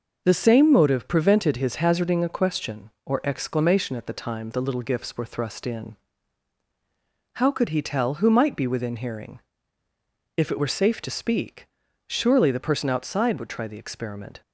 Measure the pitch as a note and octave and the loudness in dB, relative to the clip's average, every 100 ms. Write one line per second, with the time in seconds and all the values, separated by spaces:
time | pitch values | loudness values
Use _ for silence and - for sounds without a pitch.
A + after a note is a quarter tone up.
0 | _ _ F3+ F3 A3+ A#3+ D#4 B3 D3 C3 | _ _ 0 4 6 6 8 6 6 2
1 | - E3+ E3 G#3+ E3 B2 B2+ - E3+ F3 | 0 2 4 4 2 0 -2 0 0 2
2 | F3 F3 E3+ - F#3 - - G#2+ G#2 _ | 0 0 -2 -2 -2 -2 -10 -12 -16 _
3 | - C#3 C#3 C#3 - D#3 D#3+ G3 - B2 | -6 -4 -2 -6 -4 0 2 2 0 -6
4 | - - - A2+ A2 B2+ C3 B2 A#2 B2 | -6 -8 -6 -6 -4 -4 -4 -4 -4 -4
5 | - - A#2 - A2+ - B2 A#2 A2 G#2+ | -4 -10 -8 -6 -6 -6 -8 -8 -10 -16
6 | _ _ _ _ _ _ _ _ _ _ | _ _ _ _ _ _ _ _ _ _
7 | _ _ _ - C4+ C4+ F3+ D3+ - C#3+ | _ _ _ 0 0 2 0 0 -2 0
8 | B2 D3 A3 A3 D4+ - B2+ B2 A#2+ A#2 | 0 2 4 6 4 0 -2 0 -4 -6
9 | B2 A2 - G#2+ _ _ _ _ _ _ | -6 -8 -12 -16 _ _ _ _ _ _
10 | _ _ _ - D#3+ - C#3+ - G3 A3 | _ _ _ -2 -2 0 -2 2 2 0
11 | - - - A3+ A#2 - - _ _ _ | -8 -6 -2 -2 -4 -12 -20 _ _ _
12 | _ - A#3 C4 D#3 B2 - D3 C#3 B2+ | _ -2 2 4 4 2 -2 -2 0 -2
13 | - F#3+ A#3+ E3 A2+ - A2+ G#2+ - - | -2 -2 -2 -2 -6 -8 -8 -10 -14 -10
14 | A2 G#2 G2 - _ | -8 -8 -12 -16 _